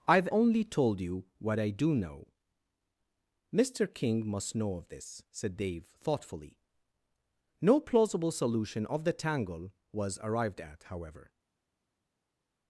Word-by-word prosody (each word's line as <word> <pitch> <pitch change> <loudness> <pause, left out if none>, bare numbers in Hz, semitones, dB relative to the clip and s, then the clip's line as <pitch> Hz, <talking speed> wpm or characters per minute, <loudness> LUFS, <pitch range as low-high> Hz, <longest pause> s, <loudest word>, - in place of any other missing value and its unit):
I've 185 -1 +7
only 225 +1 +5
told 130 - +1
you 90 0 -5
what 110 +1 -1
I 105 -1 +1
do 145 +11 +2
know." 85 - -4 1.2
"Mister 245 -1 +3
King 115 - -1
must 100 0 -4
know 105 -5 -2
of 85 - -14
this," - - -13
said 90 - -6
Dave, 90 -5 -5
thoughtfully. - - -6 1.0
No 255 +8 +7
plausible 215 - +3
solution 115 -7 -1
of 150 +5 -3
the 170 - +3
tangle 100 - -4 0.2
was 100 -2 -4
arrived 110 -2 -2
at, 80 0 -17
however. 85 -4 -13
110 Hz, 130 wpm, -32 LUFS, -, 1.2 s, I've